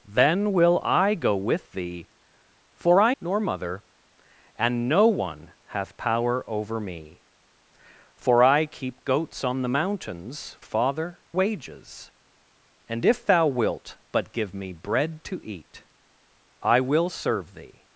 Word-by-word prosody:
Then 155 - +3
will 175 -2 +5
I 200 +3 +3
go 130 - +1
with 105 - -2
thee, 90 -2 -7 0.6
for 175 +3 +5
I 235 +5 +5
nor 190 +5 -1
mother, 95 - -4 0.7
and 120 +1 0
no 205 +8 +6
one 85 - -2 0.2
hath 100 -1 -6
power 120 +2 0
over 110 +1 -4
me, 85 -7 -11 0.9
for 120 -1 +4
I 145 +5 +6
keep 130 -4 -10
goats 140 +2 -2
on 130 +1 -1
the 125 - -2
mountains 140 - -4
father 160 +7 -2
wages, 190 - -4 0.8
and 115 0 -5
if 235 - +3
thou 165 -2 +5
wilt 125 -5 -2 0.2
but - - -1
give 105 -4 -4
me 95 -2 -8
bread 145 - -2
to 185 - -7
eat 95 -8 -13 0.8
I 120 +2 +5
will 155 +7 +2
serve - - -3
thee. - - -19
130 Hz, 135 wpm, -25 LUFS, 105-170 Hz, 0.9 s, no